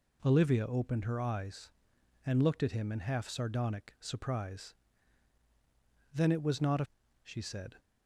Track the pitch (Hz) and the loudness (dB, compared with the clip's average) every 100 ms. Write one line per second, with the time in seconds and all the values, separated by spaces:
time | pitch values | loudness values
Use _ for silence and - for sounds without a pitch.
0 | _ _ 135 139 156 120 107 123 120 120 | _ _ 4 6 6 2 2 -2 -2 -2
1 | 104 120 120 107 95 - - _ _ _ | -2 -2 -2 -4 -6 -12 -18 _ _ _
2 | _ _ - 127 151 - 123 113 107 110 | _ _ 0 4 4 2 -2 -2 -4 -4
3 | 95 131 - - 117 120 120 104 - _ | -2 -4 -4 -4 -2 -2 -2 -4 -10 _
4 | - 120 - 123 95 98 - _ _ _ | -10 -8 -4 -4 -6 -10 -16 _ _ _
5 | _ _ _ _ _ _ _ _ _ _ | _ _ _ _ _ _ _ _ _ _
6 | _ 139 165 165 147 135 143 143 139 _ | _ 2 2 4 0 2 2 2 -2 _
7 | _ _ - 113 - 104 92 - _ _ | _ _ -10 -8 -8 -8 -10 -16 _ _